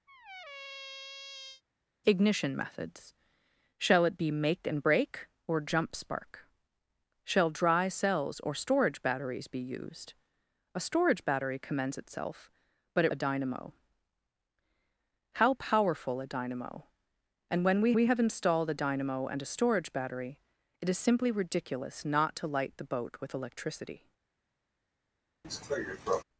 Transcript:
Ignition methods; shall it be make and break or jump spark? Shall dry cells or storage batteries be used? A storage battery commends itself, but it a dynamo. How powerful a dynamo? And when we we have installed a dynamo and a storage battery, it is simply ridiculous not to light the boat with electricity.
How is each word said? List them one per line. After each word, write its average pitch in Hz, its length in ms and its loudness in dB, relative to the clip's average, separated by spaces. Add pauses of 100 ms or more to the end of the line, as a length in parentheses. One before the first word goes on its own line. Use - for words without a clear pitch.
(2000)
Ignition 196 480 2
methods; - 600 -10 (640)
shall 175 260 6
it 165 100 2
be 160 160 -2
make 151 360 0
and 147 160 -2
break 170 420 2 (220)
or 160 120 0
jump 160 360 0
spark? - 500 -10 (800)
Shall 175 260 4
dry 170 400 4
cells 165 520 0
or 147 120 -2
storage 233 480 2
batteries 127 460 -2
be 127 120 -6
used? - 540 -10 (600)
A 180 60 -2
storage 330 440 2
battery 135 320 -2
commends 135 400 -2
itself, - 540 -10 (420)
but 170 120 4
it 156 80 2
a 147 60 0
dynamo. 135 580 -2 (1600)
How 254 220 6
powerful 160 680 2
a 135 60 -8
dynamo? 123 560 -6 (680)
And 175 160 2
when 190 160 6
we 240 120 6
we 233 120 6
have 233 140 4
installed 165 520 2
a 151 80 -2
dynamo 135 480 0
and 139 160 -4
a - 80 -10
storage 226 420 2
battery, 127 460 -6 (420)
it 170 80 0
is 180 80 0
simply 240 340 2
ridiculous 165 720 -4
not 151 340 2
to 170 100 -6
light 139 300 -2
the 139 140 -10
boat 120 300 -6
with 135 140 -8
electricity. - 720 -8 (2250)